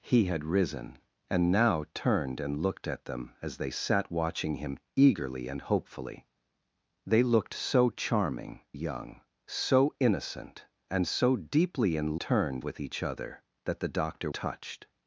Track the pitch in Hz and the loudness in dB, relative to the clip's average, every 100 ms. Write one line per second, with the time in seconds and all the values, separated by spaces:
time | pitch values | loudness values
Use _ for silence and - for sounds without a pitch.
0 | - 120 92 85 76 92 85 71 58 - | 4 4 4 0 2 2 2 -2 -8 -14
1 | _ _ _ 92 87 98 117 82 76 - | _ _ _ 2 4 6 4 2 -2 -2
2 | 131 101 69 64 71 73 92 - 80 67 | 0 2 0 -4 -4 0 -2 -2 -6 -6
3 | - 64 62 _ 80 67 69 - - 101 | -6 -8 -8 _ -10 -6 -6 -6 0 0
4 | - 82 80 - 82 69 71 67 _ - | 0 -2 -2 -2 -4 -4 -6 -8 _ 4
5 | 139 98 67 64 62 69 - 101 - - | 4 4 -4 -6 -6 -8 0 0 0 -10
6 | 64 52 _ _ _ _ _ _ _ _ | -10 -12 _ _ _ _ _ _ _ _
7 | - 110 127 117 - - - 127 123 - | 2 4 6 4 2 -10 0 4 4 0
8 | - 113 87 60 53 57 _ 71 80 64 | 0 2 2 -2 -8 -14 _ -6 -6 -6
9 | 58 58 _ _ - - - 131 139 _ | -10 -16 _ _ -14 -8 2 4 4 _
10 | 123 82 - 67 55 - - _ _ 92 | 2 2 -4 -10 -12 -16 -20 _ _ -2
11 | 90 - 127 123 78 147 180 - 104 80 | 0 2 2 0 0 0 0 0 0 0
12 | 76 78 - 120 78 64 73 - 73 - | -2 -4 0 0 2 -2 -6 -6 -8 -4
13 | 78 64 58 - _ _ - 87 82 82 | -6 -4 -10 -12 _ _ -6 -4 -4 -2
14 | 80 - 78 - 78 - - - - _ | -4 -4 -6 -4 -6 -6 -14 -16 -20 _